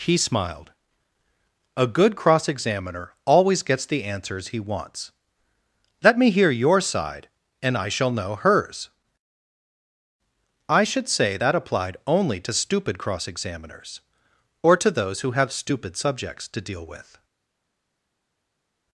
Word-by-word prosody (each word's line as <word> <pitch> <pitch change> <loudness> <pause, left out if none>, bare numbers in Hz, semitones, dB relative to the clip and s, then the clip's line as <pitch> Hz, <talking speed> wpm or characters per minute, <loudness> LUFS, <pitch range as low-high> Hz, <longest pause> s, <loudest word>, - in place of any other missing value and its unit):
He 175 0 +2
smiled. 90 - -2 1.1
"A 130 - +4
good 190 - +3
cross 160 -2 +3
examiner 95 - -5
always 185 +5 +5
gets 130 -5 -1
the 145 -3 -3
answers 95 -1 -8
he 115 +4 -7
wants. 105 -2 -9 0.9
Let 235 - +7
me 250 -2 +6
hear 195 -2 +5
your 140 +10 +3
side, 75 - -4 0.3
and 130 -1 0
I 100 +2 -4
shall 130 +5 0
know 105 -4 -4
hers." - - +1 1.8
"I 200 - +5
should 230 +4 -2
say 100 - +1
that - - +1
applied 90 0 -3
only 160 - +1
to 120 - -7
stupid 195 - -1
cross 95 -6 -6
examiners; 85 -3 -11 0.6
or 175 +3 +7
to 180 +5 +2
those 100 - -3
who 130 -2 -3
have 135 0 +1
stupid 110 - -5
subjects 140 0 -5
to - - -9
deal 85 -5 -11
with. - - -19
125 Hz, 135 wpm, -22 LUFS, -, 1.8 s, Let